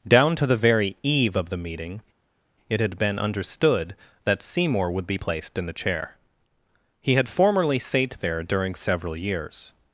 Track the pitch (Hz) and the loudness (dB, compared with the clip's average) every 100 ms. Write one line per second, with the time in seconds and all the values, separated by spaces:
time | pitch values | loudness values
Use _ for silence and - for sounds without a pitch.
0 | - 120 151 165 139 117 117 113 101 - | 6 6 6 2 2 4 4 4 0 -2
1 | 139 147 117 95 87 90 85 80 82 104 | -2 0 2 0 -2 -6 -6 -8 -10 -12
2 | _ _ _ _ _ _ _ 110 110 95 | _ _ _ _ _ _ _ 0 0 0
3 | 104 101 104 101 - - 156 107 85 98 | -2 0 -2 -2 -4 0 2 2 -2 -12
4 | - _ - 101 - - 175 107 90 90 | -20 _ -2 0 0 0 2 2 0 -2
5 | 90 98 - 80 - - 85 - 98 85 | -2 -4 -2 -6 -6 -6 -6 -4 -4 -4
6 | - - _ _ _ _ _ _ _ _ | -6 -14 _ _ _ _ _ _ _ _
7 | - 131 127 - 196 196 160 131 - 135 | 2 2 2 2 4 4 2 0 0 0
8 | 131 - 87 82 82 98 95 90 - 90 | -2 -4 -4 -4 -2 0 0 -2 -2 -2
9 | 87 80 98 90 78 - - _ _ | -2 -6 -4 -4 -4 -4 -4 _ _